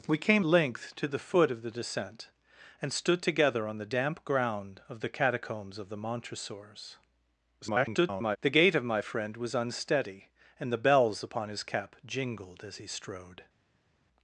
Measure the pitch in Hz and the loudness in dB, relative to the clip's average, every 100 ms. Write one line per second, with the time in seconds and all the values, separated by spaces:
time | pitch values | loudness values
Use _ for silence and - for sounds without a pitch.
0 | - 156 - 214 160 175 143 110 - - | 0 2 4 4 6 6 4 -4 -12 -6
1 | 147 139 - 180 156 117 117 113 113 - | -4 -4 2 4 4 2 -6 -6 -6 -6
2 | 98 110 - _ _ - - - 143 - | -6 -12 -20 _ _ -20 -20 -8 -6 -2
3 | - 175 180 151 143 117 107 107 104 123 | 2 2 2 4 4 4 -4 -6 -2 0
4 | 139 160 - 135 120 107 98 95 - 117 | 0 -4 -2 0 0 -2 -8 -16 -16 -8
5 | 113 - 135 120 - 110 98 98 95 104 | -8 0 0 0 -4 -8 -8 -12 -10 -8
6 | 110 120 - 113 - 104 104 - - - | -6 -6 -8 -12 -10 -12 -14 -18 -18 -20
7 | _ _ _ _ _ _ 101 107 131 107 | _ _ _ _ _ _ -2 0 2 2
8 | 175 98 117 101 143 156 185 160 120 110 | 0 0 -2 0 4 6 6 4 0 -2
9 | - 117 107 110 117 123 117 117 - 147 | -2 -4 -6 -6 -2 -2 -2 -6 0 0
10 | 107 95 - _ _ _ 135 117 135 139 | 0 -10 -20 _ _ _ -4 2 6 8
11 | 117 98 - 117 107 104 - 110 98 - | 6 2 -6 -6 -4 -8 -4 -4 -4 -16
12 | 117 120 127 107 92 90 104 - 104 - | -8 -4 -4 -6 -12 -14 -14 -14 -12 -10
13 | - 95 90 90 - _ _ _ _ _ | -10 -12 -14 -18 -20 _ _ _ _ _
14 | _ _ | _ _